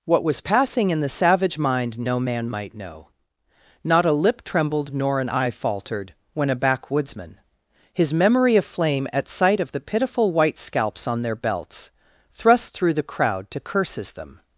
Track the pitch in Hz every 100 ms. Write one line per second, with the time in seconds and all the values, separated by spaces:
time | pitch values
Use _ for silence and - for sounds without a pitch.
0 | - 160 156 143 - 220 269 - 196 160
1 | 139 - 175 185 185 156 147 127 120 113
2 | 123 123 127 120 117 107 101 107 92 78
3 | 76 _ _ _ _ _ _ _ 160 165
4 | 170 147 185 - - 180 151 151 143 139
5 | 135 135 131 131 127 - 127 101 - 107
6 | 95 _ _ 156 143 127 135 131 - 147
7 | 139 104 85 - _ _ _ _ _ -
8 | 156 160 196 247 254 214 - - 160 139
9 | 135 135 - - 185 208 160 143 - 226
10 | 254 - 214 165 156 - - 135 107 -
11 | - 117 120 110 117 92 80 - - _
12 | _ _ _ - 226 240 - - 175 151
13 | - - 127 95 101 139 - 196 180 -
14 | 98 - 76 - _